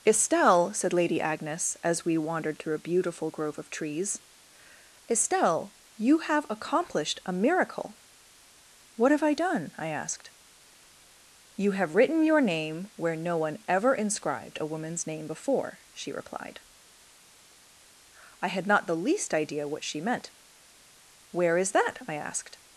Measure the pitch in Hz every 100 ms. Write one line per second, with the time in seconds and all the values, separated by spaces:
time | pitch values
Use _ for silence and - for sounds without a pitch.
0 | - 220 - 339 277 180 175 208 190 175
1 | 170 170 160 156 156 165 - - 165 165
2 | 170 165 156 165 156 151 165 156 156 175
3 | 175 165 160 - 151 147 147 - 156 147
4 | 208 - - - - - - - - -
5 | - 226 - 370 226 160 202 - - -
6 | 220 320 - 302 294 214 - 294 349 170
7 | 151 - - 180 233 359 - - - 214
8 | - - - - - - - - - -
9 | 247 294 311 294 349 277 147 - 160 147
10 | - - - - - - - - - -
11 | - - - - - - 202 190 170 165
12 | 254 320 311 311 240 160 156 160 190 -
13 | 170 160 170 170 156 151 - 185 240 233
14 | 208 - 165 123 - - 156 156 156 170
15 | - 156 156 156 - 240 - - - -
16 | - - - - - - - - - -
17 | - - - - - - - - - -
18 | - - - - 185 185 180 208 - 165
19 | 208 415 - 160 156 147 147 151 - 151
20 | 185 247 - - - - - - - -
21 | - - - 170 175 170 190 330 466 -
22 | 254 151 - - - - -